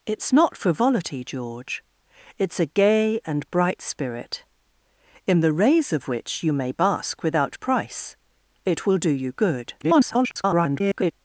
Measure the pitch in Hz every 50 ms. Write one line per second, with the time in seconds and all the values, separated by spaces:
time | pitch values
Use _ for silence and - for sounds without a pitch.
0 | _ - 214 - - - 254 285 269 - - - - 190 160 - 233 269 262 202
1 | - - 147 127 123 - - 131 123 120 117 120 123 - - - _ _ _ _
2 | _ _ _ - - - - _ 190 180 - - 170 151 _ 196 196 208 220 214
3 | 220 220 220 226 _ 165 147 147 143 _ - 180 180 180 - _ - - - -
4 | 143 123 117 120 - - - - _ _ _ _ _ _ _ _ _ _ _ _
5 | _ _ _ - _ - 180 170 160 160 151 156 202 254 320 339 294 - 165 139
6 | - - 123 117 - - - - - 160 147 139 131 127 - - 170 202 170 -
7 | - - - - - 160 147 156 143 - - - - - 262 220 120 117 - -
8 | - - - _ _ _ _ _ _ _ _ _ _ 185 170 - - 208 190 185
9 | 156 165 143 135 131 131 - - 220 185 143 123 120 - - _ - 160 330 302
10 | 247 - - 247 254 240 - - - 196 170 175 170 143 143 - 202 196 196 -
11 | 196 170 _ _